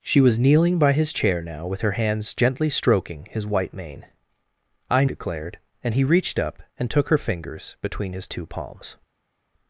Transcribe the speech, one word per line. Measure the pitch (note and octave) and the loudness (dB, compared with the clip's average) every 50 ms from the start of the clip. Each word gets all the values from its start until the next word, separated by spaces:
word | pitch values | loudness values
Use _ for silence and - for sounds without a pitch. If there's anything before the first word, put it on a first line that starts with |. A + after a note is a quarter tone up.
| _ | _
She | - - C#3+ | 2 4 6
was | C3+ B2+ A2+ A#2 | 6 6 4 4
kneeling | B2 C3+ D3 D#3+ E3+ F3 F3+ E3+ | 4 4 6 6 4 2 2 4
by | D3+ C#3 C3+ | 2 2 4
his | D3 D#3 D3 - | 2 0 -2 -2
chair | - C3+ G#2 F2+ E2+ | 0 0 0 0 -2
now | E2 E2+ D#2+ D2+ D#2+ | -4 -8 -8 -8 -4
with | F#2 F#2+ - | -4 -4 0
her | - G#2 | -2 -2
hands | F#2+ A2+ A2 G#2+ G#2+ G#2+ G#2 - - | 0 0 -2 0 -2 -2 -4 -6 0
gently | - A#2+ B2+ B2+ - D#3 D#3 | 2 2 2 2 0 -2 -2
stroking | - - - B2+ A2 F#2+ - - E2 D2 - - | -2 0 4 4 4 4 2 -4 -14 -14 -14 -8
his | - A2 G#2 | -6 -6 -4
white | G#2 G#2 F#2+ F#2+ - - | 0 0 0 0 -2 -6
mane. | F#2+ F2 D#2 D2 C#2+ - _ _ _ _ _ _ _ _ _ _ _ _ _ _ _ _ _ | -10 -10 -10 -12 -14 -16 _ _ _ _ _ _ _ _ _ _ _ _ _ _ _ _ _
"I | A#2 C3 C#3 | 2 2 2
declared, | C3 B2+ - - G2+ E2+ D#2 D#2 F2 - - _ _ _ _ | 2 0 -2 -6 -6 -6 -4 -6 -10 -10 -14 _ _ _ _
and | - - G#2+ | -4 0 2
he | C3+ C3+ | 2 2
reached | C3 D#3+ F#3 - - - - | 4 2 2 2 0 -2 -2
up | D#2+ D2+ - - - _ _ - | -2 -2 -6 -10 -20 _ _ -6
and | B2+ A#2 | -4 0
took | - D3 C#3 - | 2 0 2 4
her | D#3+ - | 0 0
fingers | - - F#2 E2+ D#2 C#2 D2+ D#2 - - - _ | 2 -2 -4 -4 -6 -10 -10 -10 -12 -14 -12 _
between | - G2+ - - G#2 F#2+ | -8 -6 -4 -4 -6 -4
his | F#2 F#2+ - - | -6 -6 -8 -6
two | - F#2 E2 | -8 -8 -8
palms. | - - F#2 D2 - - G2 - - - _ _ _ _ _ _ _ _ _ _ _ _ _ _ | -8 -8 -10 -8 -10 -12 -14 -14 -16 -16 _ _ _ _ _ _ _ _ _ _ _ _ _ _